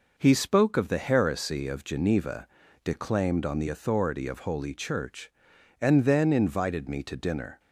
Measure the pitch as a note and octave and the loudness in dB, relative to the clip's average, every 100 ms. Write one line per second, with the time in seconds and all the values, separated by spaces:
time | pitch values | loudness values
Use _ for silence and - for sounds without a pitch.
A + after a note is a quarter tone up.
0 | _ _ C3+ C3+ - G3+ G#3+ C#3 F2+ F2 | _ _ 4 4 4 4 4 2 0 -4
1 | - C3 F2 C2+ - D2 C#2 C#2 - D2 | 2 2 2 -2 -6 -4 -4 -6 -6 0
2 | F#2 A2 D2+ - - _ _ _ - D#2 | 2 2 0 -10 -14 _ _ _ -6 -6
3 | - G#2+ F#2 F2 D#2+ D2+ D#2 D2+ - A2 | -2 0 0 0 -2 -2 -4 -4 -2 0
4 | F2+ C#2 C2 C2 - D#2 C#2+ C#2 - A#2+ | 0 -4 -8 -8 -6 -4 -6 -8 -6 -6
5 | C2 - - _ _ _ _ _ B2 D3 | -6 -12 -20 _ _ _ _ _ 4 4
6 | B2 C#3+ D#3 C3+ G2 F#2+ F#2 E2+ C2+ C#2+ | 6 4 4 4 2 0 -2 -4 -6 -8
7 | C#2 C2 - D2+ A#1+ - _ | -6 -6 -4 -4 -6 -16 _